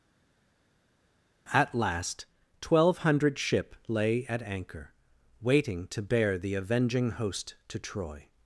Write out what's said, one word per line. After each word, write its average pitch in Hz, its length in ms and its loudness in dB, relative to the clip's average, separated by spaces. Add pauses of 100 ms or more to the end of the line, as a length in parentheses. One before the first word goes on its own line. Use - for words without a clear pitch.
(1500)
At 135 200 2
last, 95 520 -2 (360)
twelve 165 380 4
hundred 147 400 2
ship - 360 -2 (120)
lay 113 400 0
at 117 160 -4
anchor, 92 500 -10 (480)
waiting 107 480 2
to - 120 -6
bear 104 360 2
the 98 180 -4
avenging 120 560 0
host - 440 -6 (140)
to 110 100 -8
Troy. 76 480 -10 (180)